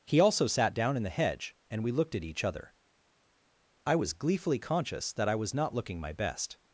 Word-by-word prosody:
He 150 - +4
also 205 +4 +7
sat - - +3
down 120 +3 +1
in 115 - -1
the 95 - -4
hedge, - - -1
and 110 0 -4
we 120 - 0
looked 160 +2 0
at 95 -6 -4
each 80 -1 -4
other. - - -4 1.1
I - - +5
was - - +1
gleefully 155 - 0
conscious 165 0 -2
that 105 -2 -1
I 105 - +3
was 110 +2 -2
not 155 +2 0
looking 100 -8 -5
my 75 -1 -7
best. - - -3
120 Hz, 215 wpm, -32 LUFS, 105-155 Hz, 1.1 s, also